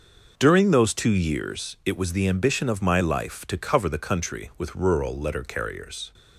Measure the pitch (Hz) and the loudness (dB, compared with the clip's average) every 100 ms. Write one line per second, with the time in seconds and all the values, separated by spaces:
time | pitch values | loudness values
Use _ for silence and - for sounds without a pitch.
0 | _ - - _ 139 180 202 139 110 - | _ -20 -20 _ 6 8 6 6 4 2
1 | 120 101 80 69 50 - - - - 82 | 0 2 0 -2 -6 -10 -12 -8 -6 -4
2 | 90 92 95 92 127 - 135 98 95 90 | -4 0 0 2 0 0 -2 0 2 2
3 | 85 69 55 - - - - 143 90 71 | 2 -2 -4 -12 -10 -8 0 0 0 -6
4 | - 92 82 53 - - - 90 92 80 | -4 -4 -4 -10 -14 -10 -10 -2 0 2
5 | 67 65 76 69 60 - 55 50 - - | -2 -6 -6 -6 -8 -6 -6 -10 -14 -14
6 | - - _ | -16 -18 _